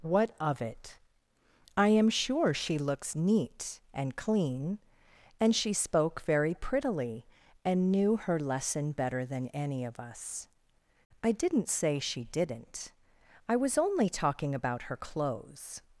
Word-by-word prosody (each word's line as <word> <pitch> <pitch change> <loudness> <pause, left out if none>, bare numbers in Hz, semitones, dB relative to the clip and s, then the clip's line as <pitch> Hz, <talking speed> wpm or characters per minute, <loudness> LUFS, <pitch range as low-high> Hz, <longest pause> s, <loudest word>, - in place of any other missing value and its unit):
"What 195 +8 +2
of 150 -5 -1
it? 115 -2 -9 0.8
I 200 +1 +7
am 215 +1 +7
sure 270 +7 +3
she 165 - -1
looks 140 0 -3
neat 195 +7 0
and 135 -2 -4
clean, 180 -3 -1 0.6
and 225 0 +5
she 215 -1 +2
spoke 160 -4 +2
very 155 0 +2
prettily, 160 - -3 0.4
and 185 0 +3
knew 200 +3 +4
her 180 -6 -1
lesson 145 +2 -1
better 125 -3 -2
than 130 -1 -5
any 140 -2 -4
of 120 0 -11
us."" 120 -2 -8 0.8
I 230 - +5
didn't 260 - +1
say 150 -4 +2
she 125 -2 -3
didn't. 120 -3 -5 0.6
I 230 - +3
was 270 +2 +2
only 330 - +3
talking 145 -3 -1
about 125 -2 -3
her 125 - -7
clothes." 145 -2 -6
155 Hz, 140 wpm, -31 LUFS, 135-215 Hz, 0.8 s, I